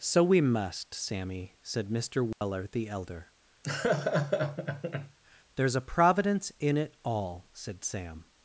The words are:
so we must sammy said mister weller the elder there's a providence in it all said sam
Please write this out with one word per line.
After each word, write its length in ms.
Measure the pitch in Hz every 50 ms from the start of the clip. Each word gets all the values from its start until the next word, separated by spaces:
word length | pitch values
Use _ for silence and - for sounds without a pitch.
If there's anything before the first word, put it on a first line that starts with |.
| -
so 200 | - - 175 175
we 180 | 180 190 180
must 540 | 151 127 117 110 101 90 - - - _ -
sammy 580 | - - - 107 95 92 92 92 92 92 - - _
said 300 | _ - - 120 104 98
mister 320 | 113 113 117 - - 135 123
weller 440 | 113 110 _ 107 101 98 92 95
the 220 | 104 - 120 110 104
elder 380 | 104 98 90 - 87 82 85 - _ _ _ _ _ _ _ 139 143 - - 233 214 143 - - - 160 139 - - - 151 - - - - - - - - 170 - - - - _ _ _ - - - _ _ _
there's 180 | - 131 131 117
a 60 | 131
providence 720 | 127 - - - 170 175 185 190 190 202 202 190 - - - _
in 180 | 147 147 143 147
it 180 | 151 - - _
all 480 | - 123 113 107 98 90 87 87 - _
said 320 | _ - - 117 95 87 -
sam 420 | - - 98 90 85 80 78 76 _ _ _